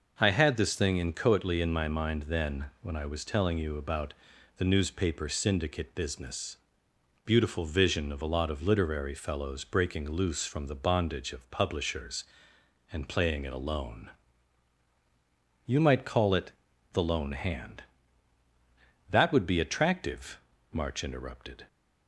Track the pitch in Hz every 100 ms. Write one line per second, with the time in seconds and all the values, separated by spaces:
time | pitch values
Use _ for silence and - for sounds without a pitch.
0 | _ - 107 98 151 113 98 - 98 92
1 | 85 82 123 104 92 85 85 82 78 78
2 | 78 78 76 82 76 69 71 _ - 78
3 | 73 73 - 107 92 82 78 76 73 78
4 | 73 - - - - _ 92 98 90 -
5 | 90 80 73 - 107 95 73 - 78 -
6 | 76 - 67 - - - _ _ _ _
7 | _ _ - 113 110 - 80 85 92 -
8 | 73 71 78 82 80 71 80 104 82 76
9 | 69 71 - 71 71 69 - 95 90 82
10 | 76 82 95 73 - 80 71 71 90 90
11 | 82 71 65 71 _ - 92 78 - -
12 | - - - - - _ _ _ _ 85
13 | 71 - 82 76 67 64 69 76 64 57
14 | 53 - _ _ _ _ _ _ _ _
15 | _ _ _ _ _ _ - 131 156 131
16 | - 123 104 92 - _ _ _ _ -
17 | 82 82 71 69 95 73 55 - - _
18 | _ _ _ _ _ _ _ _ _ _
19 | - 101 85 - 92 87 80 - 160 185
20 | - 65 - - _ _ _ - 71 -
21 | 67 64 64 62 - - - _ _ _